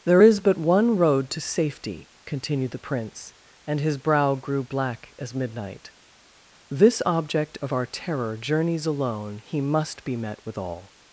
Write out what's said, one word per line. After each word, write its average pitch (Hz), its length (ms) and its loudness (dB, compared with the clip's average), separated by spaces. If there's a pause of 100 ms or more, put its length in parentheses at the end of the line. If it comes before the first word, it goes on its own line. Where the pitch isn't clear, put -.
"There 180 200 8
is 214 180 10
but 196 180 4
one 196 400 2
road 139 340 4
to 156 100 -8
safety," 113 680 -4 (160)
continued 135 460 -4
the 127 80 -10
Prince, - 560 -8 (320)
and 151 140 -2
his 151 160 -2
brow 143 400 2
grew 139 260 -4
black 131 560 -6
as 120 160 -10
midnight; 113 560 -8 (800)
"this 185 360 4
object 156 560 -2
of 139 120 -4
our 127 120 0
terror 120 520 -6
journeys 156 500 -2
alone, 110 520 -4
He 147 220 -6
must 151 440 -2
be 127 100 -4
met 110 300 -6
withal." 95 480 -8 (200)